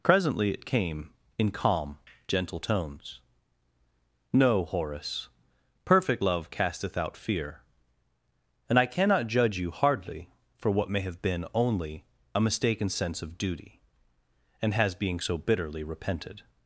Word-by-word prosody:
Presently 155 - +5
it - - -8
came, 85 - -2 0.2
in 105 -2 +2
calm, 75 -6 0 0.3
gentle 90 -3 -1
tones; 75 - -4 1.1
"No, 125 -8 +6
Horace; 75 -2 -4 0.6
'perfect 185 - +5
love 90 -4 0
casteth - - -2
out - - -3
fear,' - - -4 1.1
and 120 +2 +6
I 125 - +6
cannot 185 - +3
judge 115 -4 +3
you 90 -1 -3
hardly 140 +6 0 0.3
for 105 - 0
what 100 -1 +1
may 100 -1 +1
have 90 -1 -8
been 90 -4 -1
only 100 -10 0 0.3
a - - +2
mistaken 110 -1 +2
sense 85 -1 -2
of 85 +2 -10
duty, 90 -6 -6 0.8
and 110 -1 +1
has 105 -5 +3
being 90 -2 -2
so 85 -1 -1
bitterly 80 -6 -1
repented." 80 +1 -7
95 Hz, 135 wpm, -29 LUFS, 85-115 Hz, 1.1 s, No